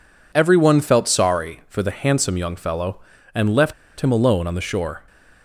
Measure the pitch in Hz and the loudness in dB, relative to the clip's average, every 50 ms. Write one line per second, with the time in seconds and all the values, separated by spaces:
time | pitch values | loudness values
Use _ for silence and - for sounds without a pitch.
0 | _ _ _ _ _ _ _ 151 160 170 185 175 156 156 151 147 143 - 127 117 | _ _ _ _ _ _ _ 2 4 4 4 6 6 4 4 2 2 2 2 2
1 | 113 - - - 98 92 90 85 80 82 78 - _ _ - 104 95 98 - - | 2 0 0 0 2 0 0 -2 -4 -8 -14 -18 _ _ -6 -4 -4 -4 -6 -4
2 | - 139 139 131 - - 92 90 87 85 87 - - 85 82 82 87 92 98 - | -2 -2 0 0 -2 -2 -4 -4 -4 -6 -8 -8 -6 -6 -6 -4 -6 -6 -8 -10
3 | - _ _ _ _ - _ 113 107 107 104 131 151 156 - _ _ _ _ - | -20 _ _ _ _ -10 _ -2 -2 0 2 2 0 0 -2 _ _ _ _ -4
4 | - 135 123 113 120 131 107 87 85 85 85 78 - - - 98 85 78 73 - | -2 0 0 2 2 2 2 0 -2 -4 -6 -6 -8 -6 -6 -6 -6 -6 -10 -14
5 | _ _ _ _ _ _ _ _ | _ _ _ _ _ _ _ _